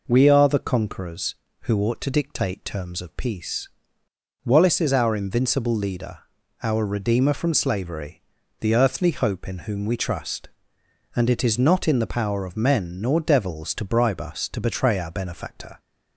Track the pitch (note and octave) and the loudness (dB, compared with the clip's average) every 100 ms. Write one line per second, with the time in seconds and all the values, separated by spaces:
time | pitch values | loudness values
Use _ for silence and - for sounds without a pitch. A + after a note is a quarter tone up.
0 | - B2 C#3+ C#3+ C#3+ C#3+ - A#2+ G#2 - | 4 6 8 8 6 2 0 0 0 -4
1 | F2 E2+ - - _ _ - G#2+ G#2 A#2+ | -8 -6 -8 -10 _ _ 0 0 0 -2
2 | - C#3 - - G2 F#2 - G2 F2+ F2 | -2 -2 -2 -4 -2 -4 -6 -6 -6 -8
3 | F2 - B2+ F#2+ - - - _ _ _ | -8 -4 -4 -4 -8 -10 -10 _ _ _
4 | _ _ _ _ A2+ C#3 F3+ - D#3 C3 | _ _ _ _ 4 6 6 2 0 2
5 | A#2 G#2+ G2 A#2+ B2+ C#3 A#2 A2 G2+ F#2 | 2 0 0 0 0 -2 0 0 -2 -4
6 | E2 E2 _ _ _ _ A2+ A2 G#2 G2+ | -10 -14 _ _ _ _ -2 0 0 -2
7 | G2 A#2+ C#3 C#3+ E3+ D3+ C#3 G#2+ F2 D#2+ | 2 2 2 2 0 0 0 -2 -4 -6
8 | D2+ - _ _ _ _ A2 A2+ C3 - | -8 -12 _ _ _ _ 2 4 4 2
9 | F3+ - A2+ F#2+ G2 F#2 - G2+ G#2 A#2+ | 0 2 -2 -2 -6 -8 -6 -4 -2 -2
10 | - F2 - - - _ _ _ _ _ | -2 -4 -6 -12 -12 _ _ _ _ _
11 | _ - A#2 B2 B2 A2 C3+ F3+ - C3 | _ -2 0 2 0 2 2 2 2 0
12 | A2+ B2 G#2+ G2+ F#2 F#2+ B2 B2+ F2 F2+ | 0 -2 -2 -2 -4 -2 2 2 0 -4
13 | A2+ D#3+ D#3 C#3 F#2 D#2 D#2+ - G2+ A#2 | 0 0 2 2 2 -6 -8 -6 0 2
14 | A#2+ F2 D2+ - - - F#2+ - C3 G2+ | 2 0 -8 -8 -6 -2 -4 0 0 0
15 | E2+ G2 F2+ - - - - - _ _ | -2 -6 -6 -8 -12 -12 -18 -18 _ _
16 | _ | _